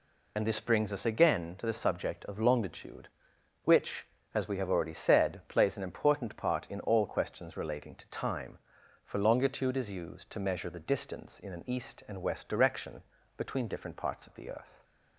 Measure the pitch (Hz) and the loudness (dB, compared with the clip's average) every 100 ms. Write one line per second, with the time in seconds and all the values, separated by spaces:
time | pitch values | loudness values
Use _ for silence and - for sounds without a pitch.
0 | _ _ _ 107 110 - - 110 104 98 | _ _ _ -2 0 0 2 2 2 0
1 | 117 113 165 98 85 90 113 110 104 92 | 0 4 4 4 -2 -4 -4 2 0 2
2 | 85 85 - 98 113 127 95 - - 65 | -4 -4 -8 2 4 4 0 -6 -12 -14
3 | - _ _ _ _ _ - 165 - - | -16 _ _ _ _ _ 4 4 4 -12
4 | - _ _ 110 95 95 92 90 80 80 | -14 _ _ -4 -2 -2 2 2 2 -2
5 | - 135 82 90 - 120 101 101 95 - | 4 6 6 0 -2 4 4 2 -6 2
6 | 147 139 113 - 95 80 - 101 - 110 | 2 2 -2 -2 0 0 -2 -6 2 2
7 | 104 - 85 - 85 95 80 76 76 - | 4 0 -2 -4 -10 -6 -4 -4 -8 -16
8 | - - 123 82 62 - _ _ - _ | -12 -4 -2 -2 -6 -14 _ _ -20 _
9 | _ 104 104 123 131 - 131 131 104 95 | _ 2 4 4 2 0 -2 -2 -4 -6
10 | 85 85 - 104 98 90 90 82 80 139 | -8 -10 -10 -2 -2 0 -4 -8 -2 -2
11 | - - - - 98 87 - 123 - - | -2 -10 -12 -12 -8 -8 -4 -4 -6 -12
12 | - 98 87 82 - 107 127 - - - | -10 -4 -2 -2 -4 4 4 2 -10 -12
13 | - _ _ - 117 135 113 87 87 - | -18 _ _ -8 -4 -2 -2 -4 -6 -4
14 | 71 69 - - 60 - - - _ _ | -4 -4 -12 -12 -10 -10 -12 -20 _ _
15 | _ | _